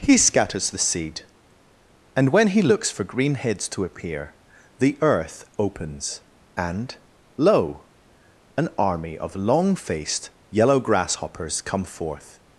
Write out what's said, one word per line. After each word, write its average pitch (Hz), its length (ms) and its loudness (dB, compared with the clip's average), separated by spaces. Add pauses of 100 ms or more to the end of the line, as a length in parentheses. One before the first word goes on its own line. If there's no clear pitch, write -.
"He 277 140 6
scatters - 540 2
the 92 80 -8
seed, - 480 -4 (880)
and 135 160 4
when 214 160 6
he 202 160 4
looks 117 260 2
for - 140 -6
green 131 320 -2
heads 110 340 -4
to - 140 -4
appear, 78 520 -8 (440)
the 139 200 2
earth 107 440 0 (140)
opens, 80 640 -6 (340)
and, 92 400 -6 (400)
lo, 127 540 2 (680)
an 139 220 0
army 82 400 0
of 87 180 -8
long 156 400 2
faced, - 540 -6 (200)
yellow 120 300 4
grasshoppers 90 800 -2
come 95 240 -4
forth!" - 560 -10 (180)